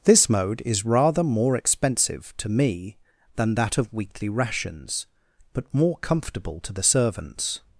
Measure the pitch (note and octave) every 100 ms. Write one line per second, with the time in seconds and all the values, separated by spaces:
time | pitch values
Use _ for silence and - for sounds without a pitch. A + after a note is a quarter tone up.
0 | - A3 - G#2 F#2+ A2+ A#2+ G#2 A2 A#2+
1 | D3+ D#3+ E3 A2 B2+ B2+ - - C#3 A#2+
2 | - C#2+ - - G#2+ G#2+ C#3+ F2 F#2+ -
3 | _ _ _ - A2+ A2 A2+ - A#2 A2
4 | G2+ - G#2 A2 A#2 - G2+ D#2+ C2+ -
5 | - _ _ _ - - - C#3 E3+ E3
6 | - E3 - - F2 D#2+ - F#2+ - C3+
7 | A#2+ F2+ D#2+ - - - _